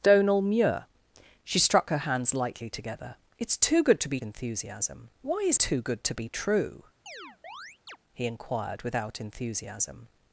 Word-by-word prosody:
Donal 200 0 +6
Muir!" 210 +4 +1 0.6
She - - 0
struck - - +6
her 150 - +1
hands 130 -5 +1
lightly 120 -3 -5
together. 120 +3 -10 0.2
"It's 235 0 +2
too 330 +2 +5
good 285 - +5
to 150 - -1
be 135 -2 -3
enthusiasm!" 110 0 -6
"Why 325 +8 -3
is 370 -7 +4
too 140 -6 +3
good 120 -2 -6
to - - +1
be 115 -1 -8
true?" 205 - -2 1.3
he 125 - -6
inquired 115 +1 -7
without 120 -2 -5
enthusiasm. 110 0 -6
125 Hz, 145 wpm, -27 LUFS, -, 1.3 s, Donal